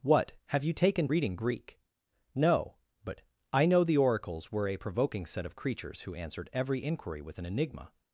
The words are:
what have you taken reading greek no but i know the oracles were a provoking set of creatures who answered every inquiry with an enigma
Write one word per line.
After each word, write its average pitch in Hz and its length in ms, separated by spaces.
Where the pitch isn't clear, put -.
what 139 320
have 139 160
you 160 100
taken 175 340
reading 135 280
greek - 440
no 143 420
but - 160
i 139 120
know 180 200
the 160 120
oracles 110 540
were 104 160
a 98 100
provoking 98 500
set 85 200
of 82 100
creatures - 460
who 90 140
answered 82 380
every 131 300
inquiry 90 380
with 78 180
an 87 60
enigma 110 480